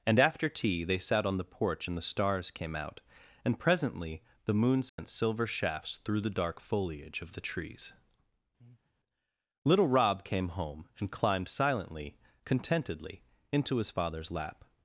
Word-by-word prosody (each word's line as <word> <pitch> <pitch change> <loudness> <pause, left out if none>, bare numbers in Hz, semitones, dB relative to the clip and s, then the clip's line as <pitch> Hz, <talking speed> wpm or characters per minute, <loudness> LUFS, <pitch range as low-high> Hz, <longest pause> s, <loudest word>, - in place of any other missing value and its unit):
And 115 +2 +6
after 155 +3 +6
tea 95 - 0
they 95 +2 +2
sat 105 +3 +3
on 95 -1 +1
the 90 - -2
porch, 90 0 -2
and 85 -1 -4
the - - -5
stars 95 +1 0
came 80 -2 -7
out, 75 -2 -6 0.4
and 120 -2 +1
presently 130 - +1 0.2
the 110 - +2
moon 125 +5 +5
sent 130 0 -8
silver 115 +1 +1
shafts - - -2
through 105 0 -1
the 110 - -1
dark 85 -4 -2
foliage 90 -9 -4
of - - -13
the - - -9
trees. - - -6 1.7
Little 180 +5 +7
Rob 100 -7 +5
came 95 -4 -1
home, 80 -3 -7
and 100 -2 -3
climbed 95 -5 +1
silently, 95 - -1 0.3
contentedly, 130 - -1 0.3
into 140 -3 +2
his 110 -3 0
father's 80 -2 -3
lap. - - -6
100 Hz, 160 wpm, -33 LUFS, 85-125 Hz, 1.7 s, Little